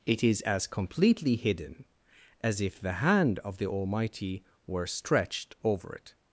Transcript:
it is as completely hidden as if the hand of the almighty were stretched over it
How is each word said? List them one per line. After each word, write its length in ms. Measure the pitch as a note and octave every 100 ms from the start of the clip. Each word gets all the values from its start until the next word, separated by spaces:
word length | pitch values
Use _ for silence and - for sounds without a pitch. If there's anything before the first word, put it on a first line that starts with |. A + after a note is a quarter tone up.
it 180 | - A2+
is 180 | A#2+ G#2
as 280 | A2 G2 -
completely 680 | - F#2+ - G#3+ A3 D3
hidden 500 | A#2 A2 F2 C#2+ C2 - _ _ _ _ _
as 180 | A#2 G2+
if 200 | G2 -
the 120 | F#2+
hand 460 | F2+ D3 G3+ D3+ F#2
of 160 | G2+ F#2+
the 100 | G2
almighty 760 | G2 F#2+ G#2 A2+ - G2 F#2 _ _ -
were 200 | F2+ E2+
stretched 680 | - - C#3 F2 - - -
over 300 | A2+ G2 -
it 220 | - - _ _